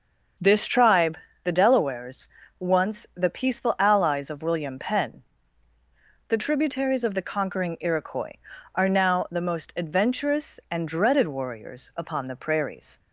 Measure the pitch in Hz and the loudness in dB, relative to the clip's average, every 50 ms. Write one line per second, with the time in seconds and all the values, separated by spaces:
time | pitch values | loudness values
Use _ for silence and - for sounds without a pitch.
0 | _ _ _ _ _ _ _ _ 175 196 208 208 - - - 254 247 226 202 180 | _ _ _ _ _ _ _ _ 4 4 6 6 4 2 4 6 6 6 6 6
1 | 165 160 160 - - _ _ _ _ 180 170 180 - 233 262 220 156 139 127 120 | 4 2 0 -6 -18 _ _ _ _ 0 4 6 6 6 6 6 4 0 -4 -6
2 | 123 123 131 - - - _ - - _ _ _ 185 180 185 180 185 208 214 - | -8 -6 -6 -6 -6 -6 _ -20 -20 _ _ _ 0 2 2 2 2 0 -2 -6
3 | - _ _ 180 180 175 - - - 262 240 - - 240 - - 196 208 208 202 | -8 _ _ -2 -2 -2 0 0 -2 -2 -2 0 -2 -2 0 2 4 4 4 4
4 | 180 156 143 143 143 - 151 143 156 165 165 160 147 139 131 - - - 208 202 | 4 2 0 -2 -4 -8 -10 -6 -2 -2 -2 -2 -2 -6 -8 -8 -6 -2 0 0
5 | 143 135 - - _ _ _ _ _ _ _ _ _ _ _ _ _ _ _ _ | -2 -2 -8 -18 _ _ _ _ _ _ _ _ _ _ _ _ _ _ _ _
6 | _ _ _ _ _ _ 226 214 - - 302 269 311 285 - 269 269 262 269 254 | _ _ _ _ _ _ -4 -2 0 -2 0 0 0 -2 -2 -2 -2 -2 0 0
7 | 233 214 190 190 175 - - 202 196 190 - 190 180 175 165 - - 175 165 156 | -2 -2 -4 -4 -6 -6 -4 -4 -4 -2 -2 -4 -4 -4 -4 -4 -2 -2 -2 -2
8 | - - - 131 - - - _ _ - - - - - _ 180 190 190 190 190 | -4 -6 -8 -6 -6 -8 -12 _ _ -20 -20 -20 -20 -8 _ 0 0 2 2 2
9 | 190 185 180 180 - - 170 175 175 175 170 160 - - _ 180 175 151 151 185 | 2 2 2 0 -2 -4 -4 -4 -2 -2 -4 -4 -6 -8 _ -8 -8 -2 0 2
10 | 208 247 254 - - 285 285 302 294 - - - _ _ 175 170 165 151 160 165 | 2 2 0 -2 -2 -2 -2 -2 -4 -6 -10 -12 _ _ -6 -6 -4 -4 -2 0
11 | 190 247 285 294 214 160 135 135 131 127 117 107 110 - 120 127 - - _ - | 2 2 2 2 0 0 -2 -6 -6 -6 -8 -10 -12 -12 -12 -12 -12 -10 _ -10
12 | 165 - 170 143 131 131 127 127 - - 156 156 147 113 80 62 - - - _ | -8 -6 -6 -6 -6 -6 -10 -8 -2 -2 0 0 0 -4 -6 -8 -10 -10 -10 _
13 | _ _ | _ _